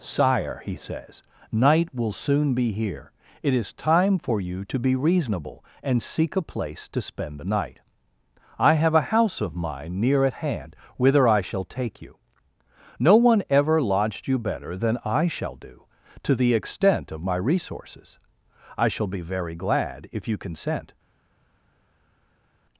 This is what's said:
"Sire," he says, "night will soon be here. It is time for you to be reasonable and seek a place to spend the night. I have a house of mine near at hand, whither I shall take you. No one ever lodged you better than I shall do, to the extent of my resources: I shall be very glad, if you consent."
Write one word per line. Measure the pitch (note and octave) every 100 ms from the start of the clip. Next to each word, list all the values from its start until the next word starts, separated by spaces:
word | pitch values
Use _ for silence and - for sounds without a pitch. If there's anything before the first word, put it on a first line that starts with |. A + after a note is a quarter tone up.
"Sire," | - - C3 B2 D2+ B1
he | - F2+
says, | - D2 - - _ _ -
"night | A2 C3 D#3+ E3+
will | B2 A2+
soon | - - C#3+ D3
be | B2+ B2
here. | G#2 A2 F2 - _ _ -
It | D3
is | B2+ G#2+
time | - D#3 E3 G3 F#3+
for | - A2
you | F2+ F2+
to | G2 B2+
be | B2+
reasonable | C3 D3 F#3 B2+ F#2 D2 B1+ _ -
and | - B2
seek | - - F3+
a | G3
place | - A2 D#2 D#2+ -
to | B2
spend | - - D#2+ D2
the |
night. | E2+ G#2+ C#2+ - _ _ _ _ _ _ _ -
I | B2+
have | D#3+ D#3+
a | D#3 -
house | A3 A3+ -
of | F#2+
mine | D#2 E2 C2+ D#2 F#2
near | A#2+ C#3
at | C3+ -
hand, | D#3 F#2 D#2 - - -
whither | B2+ C#3+ B2
I | G#2+
shall | F#2 G2+
take | F2+ - A#2+ -
you. | - - _ _ _ _ _ _ - -
No | C3+ A3
one | A#3+ A3 -
ever | C#3 D3 D#3+
lodged | A#2 F#2+ G#2+ -
you | - C3
better | G#2+ D2 C#2+ F#2
than | A2+ A#2
I | A2 A#2 E3+
shall | - D#2+ C2
do, | C2 B1+ _ _ _ -
to | -
the | A#2+ B2
extent | A#2 - - G3 A#2 D#2
of | D#2+
my | F2+
resources: | F2+ G#2 F3+ - - - - - - _ _ _ _ - -
I | A#2
shall | - G2+
be | F#2+
very | E2+ F#2 F2
glad, | E2 F#2 C#3 E2+ C2 D#2+
if | G#2+ -
you | G#2
consent." | F#2 D#2+ - D#3 - _ _ _ _ _ _ _ _ _ _ _ _ _ _ _ _ _ _